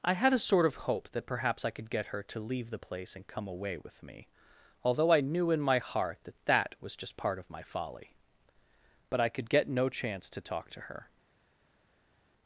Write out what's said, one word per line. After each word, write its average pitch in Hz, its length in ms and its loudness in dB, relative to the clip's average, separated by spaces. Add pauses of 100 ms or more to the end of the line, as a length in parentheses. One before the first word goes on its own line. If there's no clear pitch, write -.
I 180 100 2
had 240 200 4
a 262 60 4
sort 180 260 6
of 156 100 2
hope - 360 -2
that 117 160 -6
perhaps 117 360 -2
I 120 60 0
could 110 200 -8
get 107 180 -2
her 104 160 -6
to - 160 -8
leave 117 320 -4
the 107 80 -6
place 92 360 -8
and 92 120 -14
come 104 200 -6
away 92 300 -4
with - 240 -14
me, 55 280 -14 (540)
although 143 300 4
I 151 80 8
knew 165 300 0
In 156 100 2
my 135 160 4
heart 92 460 -2
that - 220 -16
that 127 360 4
was - 140 -10
just - 220 -10
part 98 200 0
of 90 140 -14
my 78 100 -10
folly. 78 500 -8 (1000)
But 123 100 4
I 117 80 4
could 117 200 -4
get 147 200 6
no 131 200 2
chance 104 420 -6
to 98 100 -8
talk - 300 -6
to - 100 -14
her. - 300 -14 (1300)